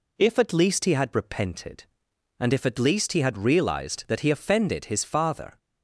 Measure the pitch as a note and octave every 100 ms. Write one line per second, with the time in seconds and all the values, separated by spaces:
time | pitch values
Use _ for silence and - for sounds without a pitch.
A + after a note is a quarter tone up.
0 | _ - G#3+ B3 A#3 E3 F#3 - G3 C3+
1 | C3+ A2+ - - F#2+ F2 - - - _
2 | _ _ _ _ B2 C3 B2+ A#2+ B2 G#3
3 | - F3 C3 G2+ G#2+ E3+ A#2 C#2+ C#2+ -
4 | - A2+ D3 C#3+ - G#3+ G3 D#2+ - G#2+
5 | - D3 D#3+ - - _ _ _